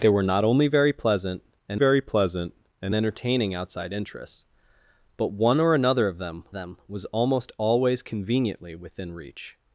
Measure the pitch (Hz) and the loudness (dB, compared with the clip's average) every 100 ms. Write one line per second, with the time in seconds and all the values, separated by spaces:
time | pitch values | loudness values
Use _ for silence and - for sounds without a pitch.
0 | 110 101 95 95 110 131 147 147 147 - | 6 4 2 2 4 4 4 4 2 2
1 | 113 101 92 92 _ _ - 104 135 139 | 0 0 -2 -8 _ _ -8 2 4 4
2 | - 107 95 87 87 _ _ _ 98 107 | 2 0 0 0 -8 _ _ _ -4 -2
3 | 110 104 123 127 104 90 90 - 87 101 | -2 -4 -2 0 0 -4 -8 -8 -8 -8
4 | 101 60 62 - - _ _ _ _ _ | -8 -12 -16 -18 -20 _ _ _ _ _
5 | _ - 107 101 113 143 165 151 127 127 | _ -4 -4 2 4 4 4 2 2 2
6 | 104 87 90 82 - 98 90 90 - 101 | 0 -2 -10 -10 -12 -12 -12 -16 -12 -10
7 | 98 110 127 131 - - 110 120 127 127 | -6 0 2 0 -4 -4 2 2 2 0
8 | - 110 95 127 117 - 87 85 87 - | -4 -8 -2 0 0 -4 -12 -14 -14 -10
9 | 90 85 71 - - _ _ | -10 -10 -14 -16 -18 _ _